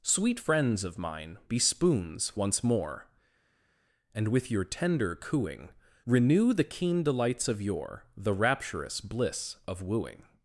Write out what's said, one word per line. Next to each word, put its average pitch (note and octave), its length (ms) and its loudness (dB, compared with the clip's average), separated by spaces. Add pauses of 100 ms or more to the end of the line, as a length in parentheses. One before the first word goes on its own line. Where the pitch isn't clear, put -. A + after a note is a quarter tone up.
Sweet A#3 360 0
friends C3 480 2
of F2 120 -8
mine, D#2+ 520 -8
be A#2+ 100 0
spoons G#2 760 0
once G2+ 300 0
more, F#2 460 0 (1040)
And G#2+ 140 0
with B2 220 0
your G2 140 0
tender B2 520 -2
cooing E2 540 -4 (360)
Renew D3 480 6
the E3 100 2
keen F3 380 -2
delights B2 460 0
of G#2+ 120 -2
yore G2 460 -6 (100)
The G2+ 180 0
rapturous G2 680 -2
bliss G#2+ 560 -4 (100)
of F#2 160 -8
wooing. F#2 440 -4 (180)